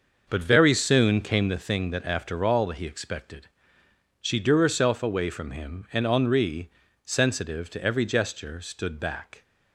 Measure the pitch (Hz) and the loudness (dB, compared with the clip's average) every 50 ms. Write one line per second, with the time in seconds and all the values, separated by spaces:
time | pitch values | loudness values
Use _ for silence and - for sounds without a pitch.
0 | _ _ _ _ _ _ - 95 85 82 120 143 165 151 131 - - - 135 131 | _ _ _ _ _ _ -4 -4 2 6 6 8 8 6 4 2 2 4 6 6
1 | 117 107 107 107 - - 110 107 101 98 92 85 - - 104 95 92 90 85 87 | 6 6 4 2 0 0 0 2 2 0 -2 -4 -4 -4 -2 -2 -2 -2 -4 -4
2 | - 87 87 82 - - 87 85 95 107 120 117 110 90 80 71 85 76 - - | -4 -4 -4 -4 -4 -6 -6 -2 0 0 2 0 0 -2 -4 -8 -8 -10 -10 -12
3 | - _ 87 76 - _ - 76 - _ _ _ _ _ _ _ _ _ _ _ | -10 _ -10 -10 -10 _ -20 -20 -20 _ _ _ _ _ _ _ _ _ _ _
4 | _ _ _ _ - - 127 117 92 127 147 156 165 151 - - 131 123 117 - | _ _ _ _ -6 -4 -4 0 2 2 4 4 4 2 2 2 0 0 0 0
5 | 123 117 98 92 87 87 - - 82 71 65 76 76 73 82 92 101 _ - 113 | -4 -2 -2 -2 -2 -2 -4 -8 -10 -10 -10 -10 -10 -10 -12 -12 -14 _ -4 -2
6 | 120 113 117 131 131 120 127 135 113 85 76 85 87 - _ _ _ _ _ _ | 0 2 2 2 2 2 2 2 0 0 -4 -8 -10 -12 _ _ _ _ _ _
7 | _ - - - 127 127 117 - 92 76 78 80 87 - - - - 104 117 131 | _ -4 0 2 2 2 0 -4 -6 -6 -6 -8 -8 -8 -10 -4 -2 -2 0 0
8 | 117 107 - 117 104 - - - - 76 78 87 87 - - - 92 90 78 76 | -2 0 0 0 0 0 -6 -12 -12 -12 -12 -12 -12 -14 -10 -6 -6 -6 -6 -4
9 | 90 82 73 - - _ - - _ _ _ _ _ _ | -6 -6 -6 -8 -14 _ -20 -20 _ _ _ _ _ _